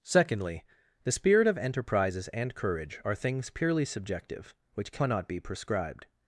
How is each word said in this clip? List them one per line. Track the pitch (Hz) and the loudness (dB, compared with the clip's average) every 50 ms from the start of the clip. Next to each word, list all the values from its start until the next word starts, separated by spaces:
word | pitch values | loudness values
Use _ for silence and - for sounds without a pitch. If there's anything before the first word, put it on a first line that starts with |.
| _ | _
Secondly, | - - 180 165 - 113 101 95 87 82 82 _ _ _ _ _ _ _ _ _ | 6 6 6 6 6 0 -2 -2 -4 -6 -8 _ _ _ _ _ _ _ _ _
the | 131 | -2
spirit | - - - 190 202 220 226 | -2 2 6 6 6 8 6
of | 226 196 | 4 2
enterprises | - 104 127 131 135 120 - 107 101 95 95 90 92 92 - | 2 -2 -2 -2 -4 -2 2 2 2 2 2 0 -4 -6 -6
and | - 117 123 123 - | -6 -4 -4 -4 -4
courage | - - 101 87 80 78 73 - - - | -2 -2 -2 0 -2 -4 -8 -12 -6 -4
are | 101 104 | -4 -4
things | - - 127 131 131 127 - | -2 -2 -2 -2 -2 -6 -8
purely | _ - 165 165 165 160 143 | _ -2 0 0 2 0 0
subjective, | - - 110 95 98 95 85 - - - - - - - _ _ _ _ | -2 -4 -8 -4 -4 -6 -6 -6 -10 -12 -12 -12 -18 -20 _ _ _ _
which | - 104 - | -8 -8 -8
cannot | - - 143 127 117 98 90 | -2 -2 0 0 0 -2 -2
be | - 90 87 | -4 -6 -6
prescribed. | - - 98 - - - 110 98 85 78 - - - _ _ _ _ | -6 -8 -10 -10 -4 -2 -2 -2 -2 -4 -8 -12 -18 _ _ _ _